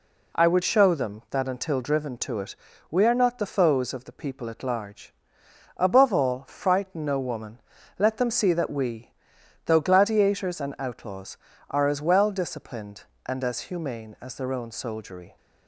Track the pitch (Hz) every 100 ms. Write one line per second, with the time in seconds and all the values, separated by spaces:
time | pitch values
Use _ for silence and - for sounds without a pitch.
0 | _ _ _ - 170 180 - 220 196 156
1 | 110 107 _ 135 131 127 - 131 127 151
2 | 147 123 - 113 98 - - - _ 175
3 | 220 247 247 - 202 - 170 135 123 127
4 | - - 143 - 117 110 131 120 104 101
5 | - _ _ _ _ - _ - 180 240
6 | 269 185 131 127 139 - 190 190 196 165
7 | 151 139 127 113 107 113 _ _ - -
8 | 208 214 247 - 196 165 - 143 127 113
9 | - _ _ _ _ _ - 165 151 185
10 | 202 220 202 196 185 175 143 - 131 117
11 | 113 95 98 - _ _ _ 147 143 143
12 | 151 185 208 190 175 143 - 117 104 101
13 | - _ - 131 127 120 - 180 156 117
14 | 110 - 127 - 131 131 117 - 120 110
15 | - 90 87 _ _ _